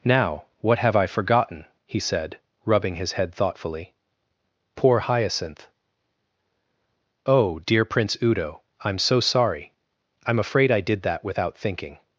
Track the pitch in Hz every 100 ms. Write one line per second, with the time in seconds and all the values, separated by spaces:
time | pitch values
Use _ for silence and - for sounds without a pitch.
0 | 120 131 95 73 - _ 107 117 120 104
1 | 95 - 95 117 - 80 - _ _ 110
2 | - 90 80 - _ _ - 104 98 85
3 | 90 - 90 - 95 - - 80 87 _
4 | _ _ _ _ _ _ _ - 131 117
5 | - 120 101 - 82 - - _ _ _
6 | _ _ _ _ _ _ _ _ _ _
7 | _ _ - 135 101 80 - 113 110 -
8 | 104 - 117 107 78 - _ _ 107 95
9 | - 127 - 127 117 78 - _ _ _
10 | _ _ - 113 101 139 135 110 95 104
11 | 90 85 101 107 87 - 107 90 76 -
12 | _